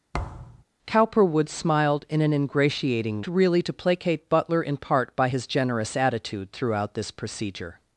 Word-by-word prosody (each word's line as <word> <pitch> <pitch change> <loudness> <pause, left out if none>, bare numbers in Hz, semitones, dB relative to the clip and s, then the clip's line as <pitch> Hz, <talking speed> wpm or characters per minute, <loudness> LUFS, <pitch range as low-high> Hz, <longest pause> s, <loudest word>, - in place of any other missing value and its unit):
Cowperwood 205 -9 +4
smiled 150 -3 +1
in 155 0 0
an 150 0 +3
ingratiating 135 -6 0
really 180 -1 +3
to 170 - -5
placate 175 -3 -1
Butler 165 +1 +2
in 145 -2 -4
part 130 -4 -1
by 130 -1 +2
his 130 -1 -3
generous 125 -5 -1
attitude 115 -7 -2
throughout 105 -5 -3
this 110 -2 -5
procedure. 100 -6 -9
145 Hz, 135 wpm, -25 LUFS, 115-160 Hz, -, Cowperwood